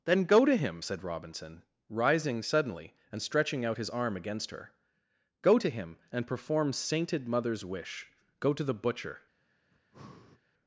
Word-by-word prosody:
"Then 180 +3 +5
go 210 +7 +8
to 285 -2 +6
him!" 85 - -2
said 95 +3 -6
Robinson, 80 -1 -9 0.3
rising 120 +2 +2
suddenly, 155 +8 -1 0.2
and 110 - -7
stretching 145 +2 +1
out 115 0 -2
his 110 -3 -4
arm 120 -4 -2
against 105 +4 -5
her. - - -14 0.7
"Go - - +8
to - - +1
him, 80 -1 -9 0.2
and 120 -1 -3
perform 135 +4 -1
sainted 160 0 -1
mother's 115 -4 -1
wish! 95 +1 -9 0.3
Go 140 +2 +2
to 155 +1 -4
the 130 - -1
butcher! 120 +3 -4
120 Hz, 150 wpm, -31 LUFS, 105-155 Hz, 0.7 s, go